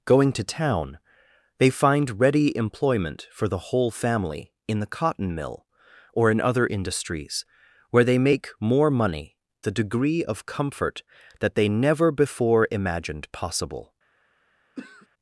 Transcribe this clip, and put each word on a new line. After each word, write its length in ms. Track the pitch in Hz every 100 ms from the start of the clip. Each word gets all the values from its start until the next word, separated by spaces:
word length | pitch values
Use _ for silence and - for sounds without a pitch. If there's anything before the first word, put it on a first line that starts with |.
Going 280 | - 131 139
to 100 | 123
town, 540 | 98 - 156 95 71 71 _ _ _ _ _ _
they 100 | 131
find 500 | - 143 143 139 101
ready 360 | 127 147 147 -
employment 720 | 110 - 143 117 82 65 -
for 160 | - 104
the 220 | 92 -
whole 220 | 127 123
family 600 | - 120 117 87 76 - _ -
in 120 | 107
the 80 | 104
cotton 480 | - 165 - 98
mill 300 | 80 65 - _ _ _ - _
or 180 | - 113
in 80 | 107
other 280 | 123 123 120
industries 800 | 101 90 - - 82 71 - - _ _ _ _
where 140 | 123
they 120 | 120 127
make 320 | 135 139 - -
more 300 | 107 131 151
money 440 | 131 107 78 73 _ _ _ 107
a 60 |
degree 520 | 101 104 117 139 165
of 220 | - 107 -
comfort 560 | - 143 - 82 - _ _ - _
that 160 | 107 -
they 120 | 104
never 440 | 104 139 156 165
before 560 | 139 143 - 117 113 107
imagined 600 | 107 95 85 82 76 -
possible. 640 | - 90 - 76 65 - _ _ _ _ _ _ _ _ - - - _ _